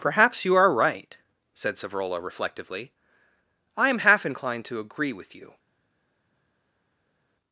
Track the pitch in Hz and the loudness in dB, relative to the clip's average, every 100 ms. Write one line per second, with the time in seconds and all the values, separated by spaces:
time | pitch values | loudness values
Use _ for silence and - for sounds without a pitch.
0 | 147 196 233 - 185 185 190 120 147 101 | 0 4 2 2 2 6 6 4 2 0
1 | - - _ _ _ - 107 101 98 98 | -14 -20 _ _ _ -6 -6 -6 -8 -6
2 | 92 87 90 - 95 - 87 92 127 _ | -4 -4 -6 -6 -8 -8 -12 -12 -12 _
3 | _ _ _ _ _ _ _ - 262 247 | _ _ _ _ _ _ _ -2 0 2
4 | 208 208 156 127 131 120 107 117 107 - | 4 4 2 -6 -6 -8 -8 -10 -10 -6
5 | 147 101 82 98 73 _ _ _ _ _ | -6 -6 -14 -20 -20 _ _ _ _ _
6 | _ _ _ _ _ _ _ _ _ _ | _ _ _ _ _ _ _ _ _ _
7 | _ _ _ _ _ | _ _ _ _ _